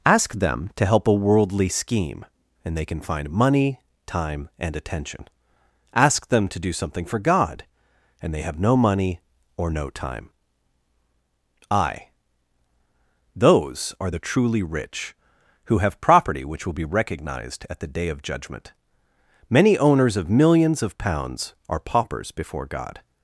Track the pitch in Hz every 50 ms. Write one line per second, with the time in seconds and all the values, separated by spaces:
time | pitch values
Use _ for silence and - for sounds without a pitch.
0 | _ 160 202 - - - - 101 95 80 60 60 80 101 _ - 107 92 113 107
1 | - 113 104 101 101 101 104 110 107 92 101 101 98 90 - - - - 120 107
2 | 90 73 50 - - _ _ _ _ _ _ _ _ 85 80 80 80 - 85 78
3 | - - 82 76 73 73 76 101 123 135 139 139 139 139 135 _ _ _ _ _
4 | _ - - 87 - 76 76 71 71 - _ _ 73 82 76 78 _ - - 80
5 | 73 - - - - - _ _ _ _ _ _ _ _ _ _ _ _ - 117
6 | 131 147 - - - _ - 113 101 92 - 87 85 92 82 - 87 80 - 90
7 | 85 - - 110 101 160 180 190 120 80 - - - _ _ _ _ _ _ _
8 | _ _ _ _ - 85 80 76 78 82 73 78 95 110 131 131 120 107 98 98
9 | 95 92 90 - _ _ _ _ _ _ _ - 87 82 80 78 71 67 _ -
10 | - 67 62 55 - - _ _ _ _ _ _ _ _ _ _ _ _ _ _
11 | _ _ _ _ _ _ _ _ _ _ _ _ _ _ 104 101 87 67 50 -
12 | - _ _ _ _ _ _ _ _ _ _ _ _ _ _ _ _ _ _ _
13 | _ _ _ _ _ _ _ 95 110 151 185 156 76 67 62 - - - - _
14 | 95 92 85 85 - - - 131 123 120 113 110 95 80 80 76 64 - - -
15 | - - _ _ _ _ _ _ _ _ _ _ _ - 117 98 98 101 - _
16 | - - 165 180 - - 80 67 65 71 80 - - 95 80 85 80 76 87 107
17 | 113 - 90 71 76 76 67 62 55 64 - - - - 87 _ - 76 67 82
18 | 87 85 76 69 - - 69 65 - - 65 53 _ - _ _ _ _ _ _
19 | _ _ _ _ _ _ _ _ _ _ 113 135 190 220 196 - 139 147 143 135
20 | 131 120 98 104 85 78 107 127 151 165 170 165 160 160 160 - 117 95 - -
21 | - 104 80 73 65 - - - - - _ _ _ - - 92 _ - - 120
22 | 113 - 65 55 52 - - - - - - 71 67 69 73 67 62 - - -
23 | _ _ _ _